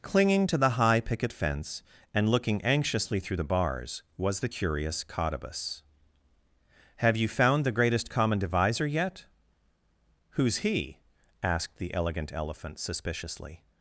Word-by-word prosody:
Clinging 195 -1 +4
to 175 -3 +1
the 135 -2 +5
high 115 -1 +5
picket 115 +1 -3
fence 75 -4 -4 0.3
and 105 +1 +3
looking 115 -4 +2
anxiously 120 -6 +2
through 95 0 -5
the 85 - -2
bars 75 -7 -2
was 95 +2 -1
the 125 - -2
Curious 80 -8 -2
Cottabus. 75 -2 -5 1.1
"Have 115 -1 +4
you 110 0 +2
found 135 +5 +4
the 130 - +2
Greatest 120 0 +2
Common 110 -3 +2
Divisor 95 - +2
yet?" 170 +5 -2 1.1
"Who's 125 -5 +2
he?" 210 -2 -2 0.4
asked 85 -3 -1
the 90 -1 -7
Elegant 85 -4 -3
Elephant 80 0 -7
suspiciously. 80 +3 -6
110 Hz, 135 wpm, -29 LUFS, 85-125 Hz, 1.1 s, the